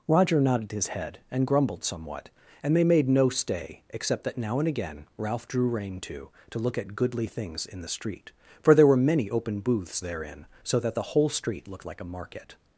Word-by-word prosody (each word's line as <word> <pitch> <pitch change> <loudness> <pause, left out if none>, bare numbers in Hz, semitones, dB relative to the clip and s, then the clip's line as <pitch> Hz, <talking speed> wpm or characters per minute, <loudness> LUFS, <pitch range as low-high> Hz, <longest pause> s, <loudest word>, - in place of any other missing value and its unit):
Roger 165 -1 +5
nodded 125 -6 +1
his 105 -3 -1
head - - -8
and 130 0 0
grumbled 140 -1 +1
somewhat, 80 -3 -6 0.3
and 145 +3 +2
they 170 0 +5
made 160 -5 +5
no 135 -1 +5
stay 130 +2 -4
except - - -3
that - - -5
now 120 +1 -3
and 155 +3 0
again 85 - -5
Ralph 115 +3 -5
drew 125 -1 0
rein 100 -6 -5
to - - -11 0.2
to 115 - -5
look 125 +1 -2
at 100 +1 -6
goodly 120 -2 -1
things 80 -5 -7
in 95 -3 -13
the 85 - -11
street, - - -7 0.3
for 155 - +9
there 155 -1 +10
were 140 -1 +7
many 135 -4 +2
open 115 -2 -3
booths 105 -7 -1
therein, 80 -4 -9 0.2
so 125 - +1
that 115 -1 -4
the - - -4
whole 150 0 +4
street - - -4
looked - - -13
like - - -11
a 85 - -10
market. 90 -1 -13
120 Hz, 210 wpm, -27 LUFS, 100-135 Hz, 0.3 s, there